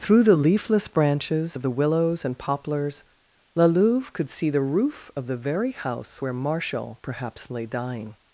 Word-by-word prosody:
Through 220 +3 +7
the 210 -4 +8
leafless 200 +7 +3
branches 155 +1 +1
of 135 - -9
the 135 - 0
willows 165 +5 +1
and 130 -2 -3
poplars, 145 +1 -3 0.5
La 170 0 +6
Louve 220 +11 +4
could 160 -6 -4
see 155 +1 -1
the 145 -1 +2
roof 195 - -1
of 140 -3 -6
the 130 +1 -3
very 150 - -2
house 130 - -7
where 135 -2 -3
Martial 130 -3 -4
perhaps 120 -3 -9
lay 120 -2 -6
dying. 115 -2 -7
145 Hz, 175 wpm, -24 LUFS, 130-170 Hz, 0.5 s, the